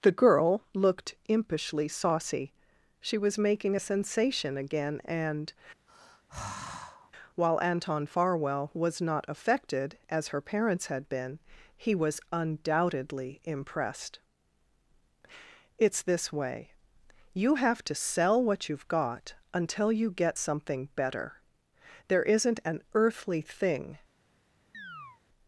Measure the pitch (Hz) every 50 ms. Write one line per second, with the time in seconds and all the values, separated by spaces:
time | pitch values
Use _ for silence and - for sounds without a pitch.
0 | - 202 180 - 254 240 165 143 160 165 190 214 _ _ - 190 196 190 185 -
1 | - - - _ _ - 220 226 214 - 165 151 - - - 147 151 147 - -
2 | - 175 160 160 - - - - 135 - _ _ _ _ _ _ _ _ _ _
3 | - - - 214 202 202 202 208 208 208 208 208 - 196 196 196 - - 196 196
4 | 202 - - 226 226 269 262 - - 143 139 139 135 143 156 151 143 147 151 -
5 | - - 165 165 160 156 151 151 151 - - _ - - - _ _ _ - -
6 | - - - _ _ _ - - - - - - - - - - - - - -
7 | - _ - - - - _ - 170 165 165 - - 175 175 175 - 180 156 151
8 | 147 151 - 175 175 185 180 165 151 139 139 139 143 147 - 165 165 170 156 -
9 | 175 165 156 151 - - 147 - - 226 240 277 - - 147 131 135 156 - _
10 | _ - 160 160 151 - - 143 - - - 208 226 226 180 180 - - 151 131
11 | 147 _ 139 131 127 127 143 160 _ - - - - - _ _ - 233 208 180
12 | 160 156 147 - - _ - 170 165 160 156 147 _ 156 156 160 175 175 165 135
13 | 131 - 139 135 131 127 139 - _ 165 156 139 139 - - 160 135 107 135 -
14 | - - - - _ _ _ _ _ _ _ _ _ _ _ _ _ _ _ _
15 | _ _ _ _ - - - - - - - - _ _ _ - 220 202 - -
16 | - - 175 170 - - - 147 139 127 127 123 - - - _ _ _ _ -
17 | - - - - - - - 185 202 254 311 269 269 233 240 - - - 147 -
18 | - - - 180 170 185 214 247 254 220 202 - - - 151 139 - _ 170 165
19 | 147 120 120 - _ - - - _ _ - 175 170 160 - - 208 214 226 214
20 | 226 220 175 - 175 165 - - - - 147 151 _ - 147 131 135 139 _ -
21 | 135 131 - 104 62 - - - _ _ _ _ _ _ _ _ - - - -
22 | _ - 190 180 - - 214 220 - 240 226 - _ 160 165 - - _ - 220
23 | 220 226 220 - - - 175 160 151 - - - 196 185 151 - - - 147 -
24 | _ _ _ _ _ _ _ _ _ _ _ _ _ _ - 906 807 1077 1077 1077
25 | 1077 1077 1017 906 _ _ _ _ _